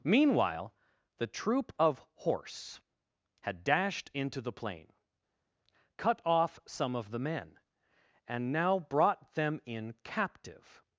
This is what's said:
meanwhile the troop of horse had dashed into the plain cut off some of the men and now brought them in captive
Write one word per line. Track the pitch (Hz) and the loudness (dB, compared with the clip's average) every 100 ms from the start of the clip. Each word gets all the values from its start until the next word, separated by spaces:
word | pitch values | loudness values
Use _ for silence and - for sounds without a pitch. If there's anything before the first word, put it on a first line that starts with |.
meanwhile | 139 233 302 156 92 80 98 _ _ _ _ _ | 4 4 6 4 2 -2 -8 _ _ _ _ _
the | 117 | -6
troop | - - 262 - - | -2 0 0 -2 2
of | 156 131 - | 2 2 -12
horse | _ 170 110 - - - - _ _ _ _ _ _ | _ -2 -2 -4 -14 -16 -18 _ _ _ _ _ _
had | - 90 | -8 -4
dashed | 95 156 196 - - | 2 2 2 -4 -6
into | 139 135 131 | -4 -2 -2
the | 117 | -6
plain | 104 110 85 - _ _ _ _ _ _ _ _ _ _ - | -6 -6 -6 -14 _ _ _ _ _ _ _ _ _ _ -2
cut | 214 226 | 0 0
off | 165 165 165 - - | 2 2 2 -2 -18
some | - 131 123 | -6 -4 -4
of | 104 | -4
the | 117 | -6
men | 139 160 85 _ _ _ _ _ _ _ - | -4 -6 -8 _ _ _ _ _ _ _ -8
and | 120 123 | -4 -2
now | 151 175 190 | 0 2 0
brought | 151 143 180 - - | 0 4 4 2 -6
them | - 151 156 - | -2 -2 -2 -6
in | 113 110 117 | -8 -8 -10
captive | - - 196 - - - - - _ | -8 -4 -4 -6 -16 -16 -20 -20 _